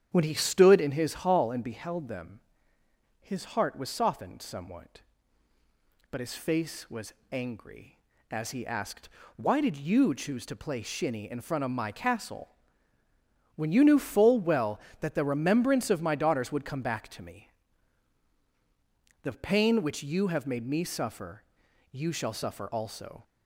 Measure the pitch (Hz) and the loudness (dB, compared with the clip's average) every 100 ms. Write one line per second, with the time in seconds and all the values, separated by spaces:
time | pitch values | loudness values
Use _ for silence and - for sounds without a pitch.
0 | _ 185 156 147 - - 185 196 147 139 | _ 0 2 -2 -2 8 10 10 6 0
1 | 156 - 185 180 113 123 117 113 165 175 | -2 -2 2 2 2 -2 -6 -10 -8 -8
2 | 131 95 85 104 _ _ _ _ _ _ | -8 -12 -12 -20 _ _ _ _ _ _
3 | _ _ - 190 - - 180 - 131 - | _ _ -10 -10 -6 -2 -2 -2 -10 0
4 | 226 - 92 - - 104 90 85 - - | -2 -2 -12 -14 -12 -12 -12 -16 -18 -20
5 | _ _ _ _ _ _ _ _ _ _ | _ _ _ _ _ _ _ _ _ _
6 | _ 123 123 - - 160 160 - - 117 | _ -8 -8 -6 0 0 -2 -10 -12 -12
7 | 107 _ _ 135 123 110 - 55 - _ | -12 _ _ -6 -6 -10 -14 -20 -20 _
8 | _ _ _ 110 113 131 - 110 98 - | _ _ _ -8 -6 -8 -4 -4 -6 -10
9 | - - - - 131 269 285 143 143 233 | -20 -20 -20 -4 0 2 2 -2 2 4
10 | 247 135 - 127 - 127 165 127 107 - | 4 2 -6 -8 -8 -10 -6 -6 -6 -4
11 | 156 113 104 120 - 156 135 127 107 - | -4 -4 -8 -10 -4 -4 -2 -2 -4 -2
12 | 247 240 - 104 - _ _ _ _ _ | -2 -2 -6 -14 -16 _ _ _ _ _
13 | _ _ _ _ _ - 156 202 294 294 | _ _ _ _ _ -6 2 6 8 6
14 | - 202 220 254 170 147 107 104 - - | 4 6 6 6 2 2 0 -4 -14 -10
15 | 156 - 143 143 165 226 254 262 - 175 | -4 -2 0 2 4 4 4 2 2 0
16 | 165 147 156 143 - 147 - 139 123 110 | 0 2 2 2 -2 -4 -4 -6 -4 -4
17 | - - 85 85 _ _ _ _ _ _ | -8 -16 -16 -18 _ _ _ _ _ _
18 | _ _ _ _ _ _ _ _ _ _ | _ _ _ _ _ _ _ _ _ _
19 | _ _ 131 - - 202 220 226 147 - | _ _ -10 -10 0 2 4 2 0 -4
20 | 143 175 202 165 135 120 117 151 175 - | -4 -2 0 -2 -2 -4 -2 -2 -2 -4
21 | 120 - 92 95 _ _ _ _ _ 131 | -6 -6 -14 -14 _ _ _ _ _ -6
22 | 160 151 117 107 117 - 101 113 110 - | -4 -2 -4 -4 -8 -6 -6 -6 -6 -12
23 | - 82 _ _ | -14 -16 _ _